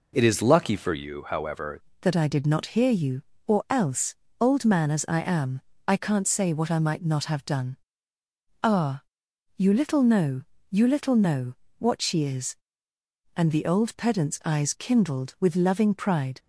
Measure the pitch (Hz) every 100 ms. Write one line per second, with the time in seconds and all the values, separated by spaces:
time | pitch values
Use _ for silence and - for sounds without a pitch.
0 | _ 127 117 104 113 165 - 101 - 76
1 | 71 71 71 80 76 73 76 73 - _
2 | 185 170 151 147 147 156 - 220 262 208
3 | 139 131 _ - - 208 - 262 160 127
4 | - - _ _ 240 277 226 180 151 151
5 | - 165 - 175 131 131 _ - - 196
6 | - 208 196 - 185 151 165 165 156 151
7 | 160 151 147 151 - 143 127 131 _ _
8 | _ _ _ _ _ _ 233 202 147 139
9 | _ _ _ _ _ - 190 208 302 302
10 | 240 220 151 131 - - _ 196 247 285
11 | - 240 190 139 123 - - _ 226 -
12 | - 170 143 131 127 - _ _ _ _
13 | _ _ _ - 165 151 160 185 226 -
14 | 226 214 147 - - 151 147 - - 247
15 | 170 131 131 _ 185 180 180 190 214 196
16 | - 165 131 131